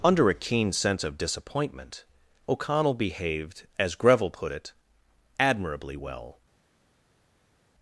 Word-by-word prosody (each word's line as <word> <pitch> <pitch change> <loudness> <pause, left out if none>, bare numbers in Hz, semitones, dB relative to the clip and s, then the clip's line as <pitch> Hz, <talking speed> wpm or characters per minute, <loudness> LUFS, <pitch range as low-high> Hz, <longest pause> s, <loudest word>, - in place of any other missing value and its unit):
Under 170 -1 +7
a - - -3
keen 110 -5 0
sense 100 -2 +1
of 75 -1 -6
disappointment 65 -1 -5 0.4
O'Connell 150 -2 +1
behaved, 85 -6 -4
as 90 -3 +1
Greville 120 +5 +5
put - - -7
it," - - -10 0.7
admirably 80 - 0
well 70 -2 -12
95 Hz, 110 wpm, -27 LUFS, 75-125 Hz, 0.7 s, Under